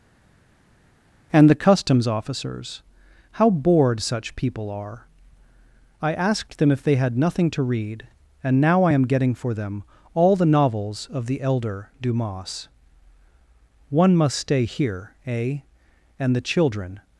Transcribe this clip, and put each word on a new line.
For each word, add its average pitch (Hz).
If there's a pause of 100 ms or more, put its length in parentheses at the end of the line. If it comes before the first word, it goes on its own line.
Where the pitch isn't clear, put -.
(1300)
"And 151
the 151
customs 139
officers! 123 (500)
How 226
bored 139
such -
people 113
are! 104 (960)
I 156
asked 190
them 147
if 131
they 147
had 123
nothing 165
to 143
read, 110 (380)
and 131
now 175
I 165
am 135
getting 131
for 120
them 101 (300)
all 180
the 180
novels 113
of 131
the 131
elder 117 (100)
Dumas. 113 (1200)
One 175
must 156
stay 131
here, 107 (100)
eh? 123 (600)
"And 127
the 123
children 104 (200)